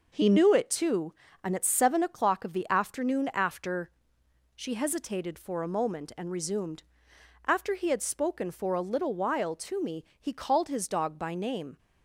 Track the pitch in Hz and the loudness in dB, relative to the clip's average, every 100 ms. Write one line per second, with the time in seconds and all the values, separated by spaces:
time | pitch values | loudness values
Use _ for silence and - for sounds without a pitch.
0 | _ - 208 202 381 302 - - 330 202 | _ 2 6 8 8 6 2 -2 0 0
1 | 160 _ - _ 190 185 - - 254 330 | -2 _ -20 _ -4 -2 0 4 4 4
2 | 339 - 208 190 190 175 - 190 208 - | -2 2 2 2 -2 -4 0 0 0 -4
3 | 254 269 277 - 185 - 185 180 170 _ | -2 0 0 0 -2 -4 -4 -4 -6 _
4 | _ _ _ _ _ - - 220 294 320 | _ _ _ _ _ -12 -8 -4 -2 -4
5 | - 190 170 160 - 175 170 196 240 165 | -4 -6 -6 -10 -8 -4 -2 -2 -2 -4
6 | 147 - 175 180 160 208 175 156 _ _ | -10 -10 -6 -6 -4 -4 -4 -10 _ _
7 | _ - - _ - 370 - 381 339 262 | _ -20 -20 _ 0 0 0 -2 0 0
8 | - - 311 - 185 - 190 180 180 254 | -2 0 -2 0 -6 -4 -2 0 0 -2
9 | 339 180 202 302 175 165 - 392 262 160 | -2 0 0 0 -2 -4 -6 -4 -4 -6
10 | - _ - - - 285 339 269 185 180 | -12 _ -10 -8 2 2 2 -4 -2 0
11 | 156 156 165 175 214 233 147 131 _ _ | 0 -4 -6 -4 -4 -4 -8 -14 _ _